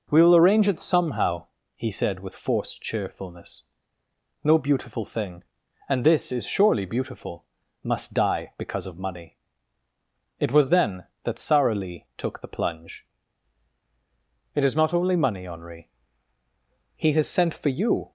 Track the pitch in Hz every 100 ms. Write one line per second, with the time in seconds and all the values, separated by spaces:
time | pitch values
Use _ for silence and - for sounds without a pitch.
0 | _ 151 170 170 175 214 202 175 - 180
1 | 170 107 95 85 - _ _ _ 113 -
2 | 113 92 95 - - 113 - - - 110
3 | 98 - 92 85 - - _ _ _ _
4 | _ _ _ _ 147 156 135 139 117 120
5 | 104 117 98 90 _ _ _ _ - 131
6 | 127 160 - 123 - - 208 123 92 120
7 | 127 - 95 85 _ _ _ _ 117 113
8 | - 113 104 90 82 - - 101 92 85
9 | 95 90 82 _ _ _ _ _ _ _
10 | _ _ _ _ 143 143 135 175 131 92
11 | - _ - - - 147 131 104 92 85
12 | _ - 113 - - - 92 82 85 -
13 | _ _ _ _ _ _ _ _ _ _
14 | _ _ _ _ _ 147 135 123 156 175
15 | 180 180 135 98 92 82 85 85 - _
16 | _ _ _ _ _ _ _ _ _ _
17 | 156 151 147 - 175 - 147 131 226 113
18 | 78